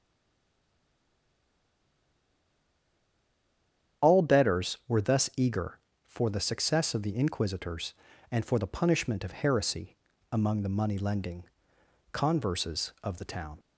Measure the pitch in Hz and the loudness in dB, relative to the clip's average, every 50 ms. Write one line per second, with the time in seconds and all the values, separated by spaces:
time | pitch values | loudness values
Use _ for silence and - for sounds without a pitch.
0 | _ _ _ _ _ _ _ _ _ _ _ _ _ _ _ _ _ _ _ _ | _ _ _ _ _ _ _ _ _ _ _ _ _ _ _ _ _ _ _ _
1 | _ _ _ _ _ _ _ _ _ _ _ _ _ _ _ _ _ _ _ _ | _ _ _ _ _ _ _ _ _ _ _ _ _ _ _ _ _ _ _ _
2 | _ _ _ _ _ _ _ _ _ _ _ _ _ _ _ _ _ _ _ _ | _ _ _ _ _ _ _ _ _ _ _ _ _ _ _ _ _ _ _ _
3 | _ _ _ _ _ _ _ _ _ _ _ _ _ _ _ _ _ _ _ _ | _ _ _ _ _ _ _ _ _ _ _ _ _ _ _ _ _ _ _ _
4 | - 156 180 190 175 139 - 143 135 110 90 90 90 - - - _ - 117 110 | 6 6 6 6 6 6 6 6 6 6 2 2 0 -4 -8 -10 _ 0 0 0
5 | 101 - 135 135 - - - - 127 123 113 95 85 - - _ _ _ _ _ | 2 2 2 2 0 -2 0 0 0 0 0 -2 -4 -6 -10 _ _ _ _ _
6 | _ _ - - 123 113 101 98 - - 113 - - - 156 160 160 - - 110 | _ _ -4 -2 -2 -2 0 -2 -4 -4 -4 -4 -2 0 0 0 0 0 -4 -4
7 | 101 107 95 117 139 156 - - 113 92 95 90 - 87 82 85 - - - _ | -4 -2 -2 0 -2 -2 0 0 -2 -2 -2 -6 -6 -8 -8 -8 -10 -12 -14 _
8 | - - - - - _ 123 113 110 - 131 113 101 95 - - 175 175 165 - | -20 -20 -20 -20 -10 _ -4 -4 0 2 0 0 0 -2 -2 0 2 2 2 2
9 | - - 110 92 - 90 - - - 143 135 107 - - - 85 - - _ _ | 0 -4 -4 -4 -6 -8 -6 -2 0 2 2 2 0 -2 -6 -6 -10 -12 _ _
10 | _ _ _ _ _ _ - 113 104 104 107 107 98 98 98 101 110 107 101 95 | _ _ _ _ _ _ 0 0 2 2 0 0 -2 -2 0 0 0 0 -2 -2
11 | 98 101 104 101 90 87 87 87 85 - _ _ _ _ _ _ _ _ _ _ | -2 -2 -2 -2 -4 -6 -8 -10 -14 -18 _ _ _ _ _ _ _ _ _ _
12 | _ _ - - 139 151 170 156 117 101 87 - - - 80 - - - - _ | _ _ -4 0 0 2 2 2 0 0 -2 -2 -4 -6 -6 -6 -8 -8 -10 _
13 | - 101 90 87 98 - - 92 80 78 76 80 _ _ _ | -6 -6 -6 -6 -10 -10 -8 -10 -10 -10 -12 -14 _ _ _